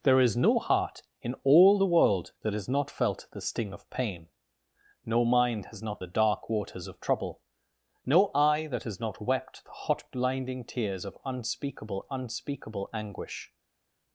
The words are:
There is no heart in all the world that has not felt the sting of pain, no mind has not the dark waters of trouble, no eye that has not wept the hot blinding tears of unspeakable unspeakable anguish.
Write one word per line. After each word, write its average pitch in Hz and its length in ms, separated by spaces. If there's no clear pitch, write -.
There 131 180
is 117 140
no 185 220
heart - 460
in 120 220
all 180 340
the 190 80
world 131 560
that 104 120
has 104 140
not 139 220
felt - 440
the 101 80
sting 104 300
of - 200
pain, 92 380
no 113 180
mind 120 440
has 101 160
not 107 200
the 92 80
dark 107 420
waters 101 380
of 92 140
trouble, 98 420
no 170 260
eye 151 360
that 127 160
has 104 160
not 110 200
wept 127 440
the - 80
hot - 400
blinding 127 520
tears 98 400
of 98 220
unspeakable 127 840
unspeakable 123 800
anguish. 104 600